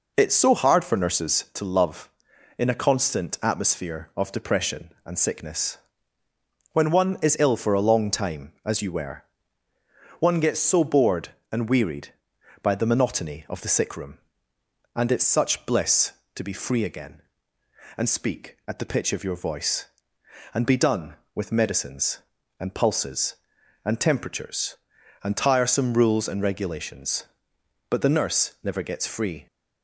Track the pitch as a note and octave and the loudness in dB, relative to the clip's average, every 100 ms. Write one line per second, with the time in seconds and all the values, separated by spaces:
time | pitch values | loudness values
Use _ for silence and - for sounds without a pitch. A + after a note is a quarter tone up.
0 | _ - C3+ - C4 B3 C3+ E3+ - G#2 | _ 2 2 4 4 6 6 4 2 0
1 | F2 - D#2+ - - - G2 F#2 F2 D#2 | 0 0 -2 -2 -4 -10 -2 2 2 0
2 | - _ _ _ _ - B2 A#2+ - C3 | -20 _ _ _ _ -2 -2 2 2 2
3 | - G#2 F2 - A2 F2+ - - F2 D#2+ | 0 -2 -4 -2 -2 0 -2 -2 -6 -8
4 | D#2 - G2 A2 - G2 - D2+ E2 _ | -8 -4 -4 -4 0 0 0 -8 -14 _
5 | - F2 - - D#2 - - - _ _ | -10 -4 -2 -4 -8 -6 -8 -8 _ _
6 | _ _ _ _ _ _ _ D#3+ D#3+ F3+ | _ _ _ _ _ _ _ 0 4 4
7 | F#3 F#3+ D#3 - C#3+ A2+ A2 G2 G#2 A2+ | 2 0 0 4 2 2 2 2 4 4
8 | G#2 - G2 D2+ D2 _ G#2 G#2+ G2 E2+ | 2 -2 -4 -6 -12 _ -4 -4 -2 -4
9 | C#2+ D#2 _ _ _ _ _ _ _ _ | -6 -10 _ _ _ _ _ _ _ _
10 | - - E3+ E3+ D3+ A#2 - F3+ D3+ C#3+ | -20 0 2 4 0 0 2 2 4 4
11 | A#2 F2 - _ _ A#2 A2+ B2+ G2 C#2+ | 4 2 -4 _ _ -4 2 2 2 -2
12 | - _ _ _ _ - G#2 G2 A2+ A#2+ | -12 _ _ _ _ -2 0 2 2 4
13 | B2+ - D#2+ D2 - F#2 - - - - | 2 0 -6 -10 -10 -8 -2 -2 -2 -4
14 | C#2+ - _ _ _ _ _ _ _ A#2 | -12 -16 _ _ _ _ _ _ _ -2
15 | A#2+ B2 - D3+ - - - A#2 E2 - | 0 0 2 0 0 -4 0 -2 2 0
16 | - _ _ - F#2 F#2+ - B2 G2 D2+ | 0 _ _ -10 -8 -8 -2 -2 -2 -6
17 | C#2+ - _ _ _ _ _ _ - - | -14 -18 _ _ _ _ _ _ -18 -6
18 | A2+ - A#2 D#2+ - _ - - A2+ B2+ | -4 -2 -4 -6 -12 _ -12 -8 -2 -2
19 | F#2 F#2 G2 F2 E2+ D2 - - - _ | -2 -4 -4 -4 -6 -4 -4 -6 -8 _
20 | _ _ _ - - A#2 A#2+ C3 D3+ G#2 | _ _ _ -20 -8 -4 0 4 4 2
21 | D#2 - _ - - A2+ A2 - C2+ C#2 | -6 -16 _ -8 -2 2 2 0 -6 -6
22 | - - _ _ _ _ F#2 - A2+ - | -6 -6 _ _ _ _ -8 2 2 2
23 | D2 C2+ - - _ _ _ _ G2+ A2+ | -6 -4 -6 -6 _ _ _ _ -4 0
24 | E3 C#3 - - - - - - _ _ | 2 0 -4 -10 -10 -8 -8 -10 _ _
25 | - _ G2+ G2+ C#3 C3 B2 - B2+ A#2 | -20 _ -4 0 2 4 2 2 2 4
26 | A#2 A2 G#2+ G2 G2+ F#2 F#2+ D#2 - C#2 | 4 4 0 -2 -2 -2 -4 -6 -10 -10
27 | C#2 - - _ _ _ _ _ _ A#2+ | -8 -8 -10 _ _ _ _ _ _ 0
28 | C#3 D#3 F#2+ - - _ G2+ F#2 E2+ F2 | 2 2 0 -2 -4 _ -4 -4 -6 -8
29 | - - G#2 D#2 - _ _ _ | -8 -4 -4 -4 -14 _ _ _